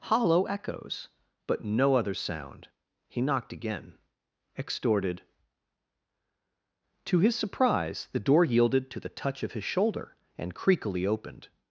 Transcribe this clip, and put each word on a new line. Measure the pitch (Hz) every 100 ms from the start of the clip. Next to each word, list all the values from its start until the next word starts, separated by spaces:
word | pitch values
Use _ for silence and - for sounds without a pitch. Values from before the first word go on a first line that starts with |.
Hollow | - 233 220 170
echoes, | - 196 - - - - - _ _ _ -
but | -
no | 107 110 139
other | 131 101
sound. | 95 - 80 71 78 - _ _ _ _
He | 120
knocked | 135 135 -
again; | 85 110 92 87 - _ _ _ _ _ -
extorted | - - 123 104 92 90 _ _ _ _ _ _ _ _ _ _ _ _ _ _ _ _ _ _
to | - 175
his | 208
surprise | 226 214 - 254 113 82 85 -
the | 123
door | 101 151
yielded | 165 117 120 131 131
to | -
the | -
touch | - 139 -
of | 113
his | 110
shoulder | - - 220 - - _ _ -
and | 90
creakily | - - 185 110 90
opened. | 95 107 67 60 - _ _